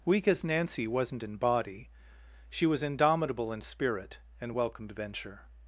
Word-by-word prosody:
Weak 190 Hz, +3 st, +3 dB
as 190 Hz, -4 st, +5 dB
Nancy 160 Hz, -7 st, +1 dB
wasn't 125 Hz, 0 st, -1 dB
in 105 Hz, -1 st, -8 dB
body, 115 Hz, -, 0 dB, 0.6 s
she 115 Hz, -, +1 dB
was 155 Hz, -2 st, +2 dB
indomitable 145 Hz, -5 st, +2 dB
in 110 Hz, -, -7 dB
spirit -, -, -3 dB, 0.2 s
and 120 Hz, 0 st, -7 dB
welcomed 115 Hz, -3 st, -3 dB
venture. 105 Hz, -1 st, -8 dB
120 Hz, 150 wpm, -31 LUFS, 110-155 Hz, 0.6 s, as